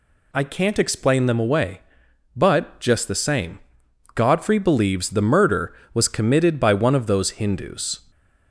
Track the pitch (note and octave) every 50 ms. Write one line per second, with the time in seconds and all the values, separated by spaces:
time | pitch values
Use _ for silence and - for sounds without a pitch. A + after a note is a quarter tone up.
0 | _ _ _ _ _ _ - C#3+ C#3+ - - - F#3 G3+ G#3 - F3+ - - -
1 | - C#3 C3 C3 B2+ B2 A#2 A#2 A2+ A#2 C#3+ D#3+ A2+ F2+ F#2+ - _ _ _ _
2 | _ _ _ _ _ _ _ B2 D#3 G3 D#3 - - - - - - A#2+ A#2 -
3 | - - G2 - - - D3 B2+ F2 E2 G2+ - - _ _ _ _ _ _ _
4 | _ - _ - A2+ B2 D#3 E3 - - G#3+ G#3+ F#3+ F#3 D3+ A2+ G#2+ G2 F#2+ F#2
5 | - - F#2+ G#2+ G#2 G#2+ C3+ F#3+ G#3 D#3 G2+ E2+ E2 - - - - _ - A#2
6 | A2+ - - - A2 A2+ C3+ D#3 E3+ E3+ D#3 C3+ G#2+ A2 G#2 G2 A2 B2 C#3+ C#3
7 | A#2 G#2 G2+ G2 F#2+ - - - A2 G#2 G2 E2 - - - - - - - -
8 | _ _ _ _ _ _ _ _ _ _